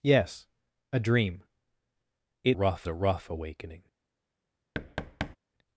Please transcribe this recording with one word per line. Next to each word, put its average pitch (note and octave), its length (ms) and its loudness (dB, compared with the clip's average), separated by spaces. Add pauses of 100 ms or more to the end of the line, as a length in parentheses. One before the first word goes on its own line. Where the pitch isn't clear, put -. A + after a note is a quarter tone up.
Yes, C#3 440 2 (440)
a C3 80 0
dream. G#2+ 440 0 (1000)
It B2+ 140 4
rough F#2+ 360 0
a E2 80 -4
rough F2+ 360 -2
awakening. D#2+ 520 -10 (2000)